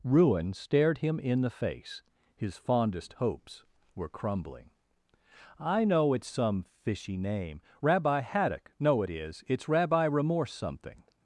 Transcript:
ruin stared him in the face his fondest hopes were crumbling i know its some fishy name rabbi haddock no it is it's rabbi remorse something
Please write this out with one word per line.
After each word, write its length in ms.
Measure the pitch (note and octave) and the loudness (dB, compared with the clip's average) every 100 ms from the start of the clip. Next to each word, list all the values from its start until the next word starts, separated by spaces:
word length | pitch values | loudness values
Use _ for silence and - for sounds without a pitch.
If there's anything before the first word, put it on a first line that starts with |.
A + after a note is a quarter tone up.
ruin 500 | B2 C#3+ E3+ F#2 F2 | 6 6 6 4 0
stared 460 | F#2+ - C#3+ D#3 D3+ | -6 0 2 4 2
him 200 | D3+ D#3+ | -2 -2
in 220 | C3 B2+ | 0 2
the 80 | B2 | 0
face 520 | - G#2 B1+ - - _ _ _ | -2 -4 -4 -12 -18 _ _ _
his 220 | _ G#2 - | _ -8 -6
fondest 560 | - A#2+ A2+ F2+ - | 0 2 2 -2 -10
hopes 500 | - A#2+ C#2 - - _ _ _ | -4 -4 -4 -12 -20 _ _ _
were 160 | - E2 | -10 -10
crumbling 640 | - A2 G2 D2 B1+ - _ _ _ _ _ _ - - - | -6 -4 -4 -6 -14 -18 _ _ _ _ _ _ -20 -20 -10
i 260 | D#3 G#3 | -2 2
know 280 | A3 E3 D3+ | 4 4 4
its 140 | B2+ - | 2 -2
some 360 | - A2+ G2 | -2 0 0
fishy 540 | F2+ _ - G2+ - F#2 | -4 _ -4 -4 -6 -4
name 440 | G2 G#2 E2+ D#2 _ _ | -2 -4 -6 -10 _ _
rabbi 400 | C#3+ F#3 D3 C#3+ | 0 2 2 -2
haddock 500 | B2+ G3+ E3+ D#2 - _ | -2 0 0 -2 -10 _
no 240 | D3 B2+ | 2 2
it 80 | F#2 | 0
is 340 | D#2+ D#2 - - | -4 -8 -12 -4
it's 220 | B2+ - | -4 0
rabbi 360 | D#3 E3+ E3 | 0 2 2
remorse 480 | D#3 D3 D3+ E3+ D3 | 2 2 0 0 -4
something 500 | - F2 C#2 - - _ _ | -6 -8 -8 -14 -18 _ _